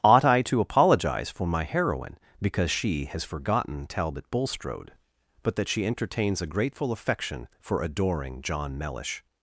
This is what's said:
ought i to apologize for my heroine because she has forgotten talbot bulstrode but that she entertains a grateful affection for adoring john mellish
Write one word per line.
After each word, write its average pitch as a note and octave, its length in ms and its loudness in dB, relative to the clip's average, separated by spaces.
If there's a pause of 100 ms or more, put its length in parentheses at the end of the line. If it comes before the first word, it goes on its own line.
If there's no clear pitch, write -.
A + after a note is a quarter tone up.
ought A#2+ 220 8
i B2+ 160 6
to B2 200 0
apologize F#2 680 4
for - 160 -4
my E2 200 0
heroine E2 540 -4 (220)
because F2+ 300 0
she D#2 360 -2
has - 180 -8
forgotten D#2 600 -2
talbot D2+ 460 -4
bulstrode C2+ 600 -4 (500)
but A2 140 0
that G2+ 100 0
she G#2 180 0
entertains G#2 560 0
a F2 60 -2
grateful A#2 460 -2
affection - 560 -6 (100)
for - 240 -2
adoring D2 580 -2
john D2 360 -4
mellish C#2 480 -8 (180)